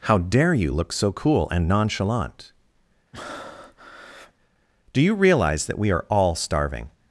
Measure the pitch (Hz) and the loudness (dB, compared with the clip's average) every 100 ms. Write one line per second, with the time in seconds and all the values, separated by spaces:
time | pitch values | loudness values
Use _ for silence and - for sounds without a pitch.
0 | - 104 87 117 170 147 78 73 85 - | 2 0 2 2 2 2 0 -2 -4 -2
1 | 101 - 151 135 76 87 82 101 107 - | -2 0 0 0 0 0 2 2 0 -2
2 | 98 120 78 - - _ _ _ _ _ | -4 -2 -6 -12 -20 _ _ _ _ _
3 | _ - - - - - - _ - - | _ -18 -16 -16 -16 -20 -20 _ -20 -20
4 | - - - _ _ _ _ _ _ 127 | -20 -20 -20 _ _ _ _ _ _ 2
5 | 175 214 190 160 80 78 - - 104 87 | 2 4 4 4 2 0 -4 -2 0 0
6 | - 104 92 80 - 78 73 62 57 _ | 0 0 2 0 -4 -2 -2 -6 -14 _
7 | _ | _